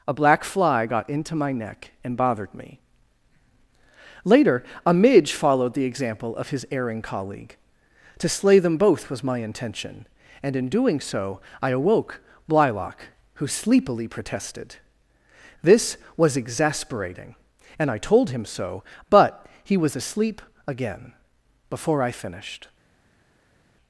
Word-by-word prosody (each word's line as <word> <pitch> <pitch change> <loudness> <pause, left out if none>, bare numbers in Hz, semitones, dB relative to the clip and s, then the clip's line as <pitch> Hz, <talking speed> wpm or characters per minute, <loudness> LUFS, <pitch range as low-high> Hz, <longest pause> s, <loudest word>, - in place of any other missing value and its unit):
A 145 - -1
black 150 +2 +4
fly 160 -12 +1
got 115 0 -3
into 155 +3 -5
my 145 -2 -2
neck 110 -6 -9
and 125 -1 -7
bothered 115 -7 -1
me; - - -18 1.5
later 215 - +6 0.2
a 175 0 +4
midge 245 - +7
followed 130 -6 +1
the 140 - -1
example 120 -3 -6
of - - -7
his 135 -6 -6
erring 120 -5 -5
colleague. 95 0 -10 0.6
To 170 - -1
slay 195 +3 +6
them 175 -4 0
both 205 -5 +3
was 135 -5 -7
my 125 -2 -3
intention, 110 0 -10 0.3
and 140 0 -4
in 130 -1 -3
doing 220 - +1
so 95 0 -6 0.2
I 135 - 0
awoke 135 +13 0 0.3
Blylock, 145 -11 0 0.2
who 145 - -6
sleepily 135 - 0
protested. - - -10 0.9
This - - +5 0.2
was 160 -4 +3
exasperating, 135 +5 -4 0.4
and - - 0
I 110 - -4
told 225 - +3
him 115 -5 -7
so, - - -8 0.3
but - - +6 0.2
he 200 - 0
was 155 -6 0
asleep 215 -1 -3 0.3
again 125 - -8 0.6
before 150 -4 -2
I 125 - 0
finished. 120 - -12
135 Hz, 135 wpm, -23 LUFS, 120-160 Hz, 1.5 s, midge